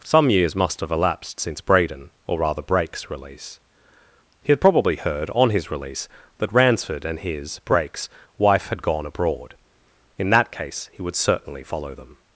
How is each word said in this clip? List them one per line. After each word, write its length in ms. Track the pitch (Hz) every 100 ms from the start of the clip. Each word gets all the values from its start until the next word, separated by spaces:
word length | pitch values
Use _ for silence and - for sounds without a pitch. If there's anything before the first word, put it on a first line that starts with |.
Some 260 | - 156 147
years 260 | 98 87
must 260 | 76 90 -
have 100 | 78
elapsed 480 | 80 87 80 - -
since 220 | 90 73
Braden, 500 | - 92 82 69 69 _ -
or 120 | 85
rather 220 | 78 76
Brake's 480 | 73 92 82 - -
release. 500 | 71 69 69 - - _ _ _ _ _ _ _ _
He 100 | -
had 100 | 147
probably 340 | - 156 95
heard, 340 | 78 - 73 78
on 200 | 120 123
his 180 | 104 78
release, 380 | 76 69 67 - - - _
that 120 | 104
Ransford 540 | 110 127 113 - 73
and 140 | 82 80
his, 400 | 90 76 76 -
Brake's, 500 | - 90 76 - - - - -
wife 320 | 101 98 -
had 120 | 80
gone 240 | 85 78
abroad 500 | 76 - 87 69 64 - _ _ _ _ _ -
in 80 | 95
that 220 | 113 123
case 360 | - 76 - -
he 80 | -
would 140 | 87
certainly 480 | 85 - 92 - 69
follow 320 | 65 80 71
them. 220 | 67 65 - _